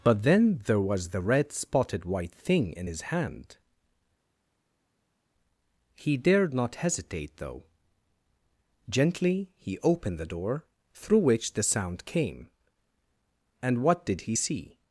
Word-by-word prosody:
But 115 -3 +5
then 195 - +6
there 110 -2 +3
was 95 -3 -1
the 90 +1 -4
red 130 +9 +2
spotted 85 - -1
white 90 -1 -4
thing 175 - 0
in 90 +1 -9
his 80 -3 -7
hand! - - -5 2.4
He 150 -2 -1
dared 180 +4 +4
not 120 -2 -2
hesitate, 80 - -4
though. - - -11 1.3
Gently 180 +7 +1
he 95 -1 -8
opened 165 - 0
the 80 - -6
door 95 - -5 0.3
through 215 +1 +3
which 115 - +2
the 110 - -1
sound 95 -5 0
came, - - -4 1.1
and 125 -1 0
what 175 +3 +3
did 95 -5 -3
he 110 - -4
see? - - -2
120 Hz, 130 wpm, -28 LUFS, -, 2.4 s, then